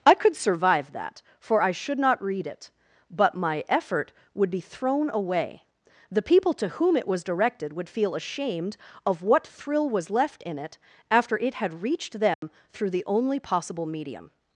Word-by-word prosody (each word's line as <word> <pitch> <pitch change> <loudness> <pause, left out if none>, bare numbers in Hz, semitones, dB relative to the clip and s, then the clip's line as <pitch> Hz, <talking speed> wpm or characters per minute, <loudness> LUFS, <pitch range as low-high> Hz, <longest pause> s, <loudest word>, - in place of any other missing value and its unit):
I - - +12
could 430 -5 +4
survive 180 - +2
that, - - -9 0.2
for 220 -2 +2
I 190 - +4
should 275 +11 -4
not 265 -2 +4
read 195 -1 -3
it, - - -13 0.4
but - - +3
my 165 -4 -1
effort 315 - 0 0.2
would 200 -2 +2
be 190 0 -4
thrown 270 - -1
away. 185 -5 -2 0.5
The 215 - +1
people 360 - +5
to - - -3
whom 340 -1 +3
it 245 - -2
was 185 -3 -1
directed 180 -3 -1
would 175 +2 -7
feel 205 0 -1
ashamed 200 - -4 0.3
of 190 -3 0
what 225 - +4
thrill 295 0 -2
was 195 -8 -2
left 260 +8 0
in 165 -4 -7
it 155 +3 -11 0.3
after 230 -1 +4
it 250 +4 -2
had 175 -5 -4
reached 255 - -3
them 170 -7 +1 0.2
through 210 -3 -3
the 180 -1 -2
only 255 +7 +1
possible 175 -5 -3
medium. 155 -5 -9
205 Hz, 180 wpm, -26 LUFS, 175-260 Hz, 0.5 s, I